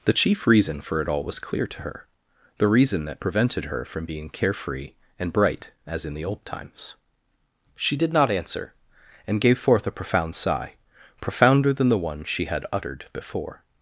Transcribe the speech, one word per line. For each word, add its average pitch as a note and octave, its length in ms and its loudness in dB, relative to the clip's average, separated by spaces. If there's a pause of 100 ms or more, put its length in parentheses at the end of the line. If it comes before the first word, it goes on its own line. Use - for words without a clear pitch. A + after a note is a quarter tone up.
The A2+ 80 4
chief - 360 2
reason G2 320 4
for D#2 220 -2
it D2+ 60 -2
all D2 160 -2
was - 160 -6
clear - 260 -4
to - 160 -14
her, - 240 -10 (520)
the G#2+ 100 4
reason G#2+ 360 4
that D2 160 -8
prevented G2 460 0
her C2 180 -4
from E2 220 -8
being D2+ 260 -8
carefree C#2 640 -4 (260)
and F2+ 140 -4
bright - 400 0 (140)
as E2 200 -6
in D2 80 -6
the D#2 100 -6
old G2+ 220 -6
times. - 500 -12 (800)
She - 200 -2
did D#3+ 180 -2
not C#3+ 160 4
answer, F#2 440 -4 (520)
and G#2 140 0
gave B2 180 6
forth A#2+ 300 4
a - 40 -4
profound E2 440 -2
sigh, D2 400 -2 (440)
profounder C3+ 540 4
than C3 160 2
the A2 80 4
one D2+ 260 -4
she - 220 -4
had D#2 260 -4
uttered C2+ 400 -6
before. - 520 -10 (180)